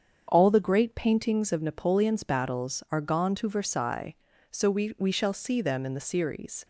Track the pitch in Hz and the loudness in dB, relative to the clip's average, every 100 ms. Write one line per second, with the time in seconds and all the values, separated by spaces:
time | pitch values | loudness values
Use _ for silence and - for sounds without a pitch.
0 | _ _ - 170 196 208 - 196 233 - | _ _ 2 6 6 6 4 2 2 0
1 | 226 220 226 214 214 160 156 156 175 190 | 2 2 2 -2 0 -2 -2 -2 0 2
2 | 214 220 - 135 127 123 127 - - 156 | 2 0 0 -2 0 -4 -4 -8 -6 -6
3 | 147 160 185 196 220 202 202 143 120 - | -2 0 0 0 -2 -4 -4 -4 -4 -4
4 | - - _ _ _ - 202 202 214 - | -8 -14 _ _ _ 0 0 2 -2 -2
5 | 190 185 202 196 - 247 165 131 131 135 | -2 0 -2 -2 -4 -2 0 -2 -4 -6
6 | - 180 156 - - - | -4 -2 -2 -6 -12 -14